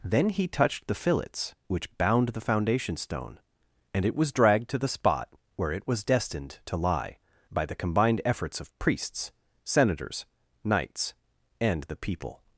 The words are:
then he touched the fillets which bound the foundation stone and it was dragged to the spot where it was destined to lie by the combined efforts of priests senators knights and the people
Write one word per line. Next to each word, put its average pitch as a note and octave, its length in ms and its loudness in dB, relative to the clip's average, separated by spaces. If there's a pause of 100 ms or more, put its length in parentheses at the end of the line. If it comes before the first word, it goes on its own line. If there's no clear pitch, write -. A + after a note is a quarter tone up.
then C3+ 260 2
he F#3+ 180 -2
touched - 400 0
the G#2 80 0
fillets - 580 -2 (140)
which - 300 -4
bound A#2 320 4
the A2+ 120 -8
foundation G#2+ 560 0
stone B1 420 -10 (540)
and F#2+ 120 2
it A2+ 100 2
was D3 160 0
dragged A2 380 6
to C3+ 100 -2
the C3+ 80 -2
spot C#2+ 420 0 (260)
where E2 160 -2
it F#2 160 -4
was A#2 160 -2
destined D#2 640 -2
to - 120 -4
lie E2 400 0 (340)
by D#2 140 -2
the D#2 100 -8
combined G#2 480 2
efforts - 380 -4
of - 180 -16
priests - 520 -4 (320)
senators F#2+ 600 0 (380)
knights G2+ 500 -2 (460)
and F#2 240 0
the D#2 120 -8
people - 460 -8 (160)